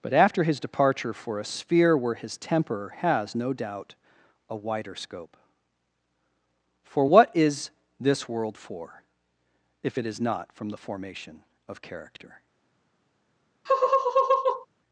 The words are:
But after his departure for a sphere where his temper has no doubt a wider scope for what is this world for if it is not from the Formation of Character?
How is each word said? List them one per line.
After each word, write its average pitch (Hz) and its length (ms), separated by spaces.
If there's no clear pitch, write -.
But 117 120
after 175 300
his 156 160
departure 135 540
for 104 260
a 107 60
sphere 170 500
where 120 200
his - 220
temper 113 600
has 131 380
no 123 180
doubt 104 420
a 113 60
wider 107 400
scope - 420
for 139 140
what 175 300
is 151 360
this 135 280
world 113 300
for - 460
if 135 160
it 113 80
is 107 120
not 110 320
from 107 200
the 104 80
Formation 95 640
of 98 140
Character? - 580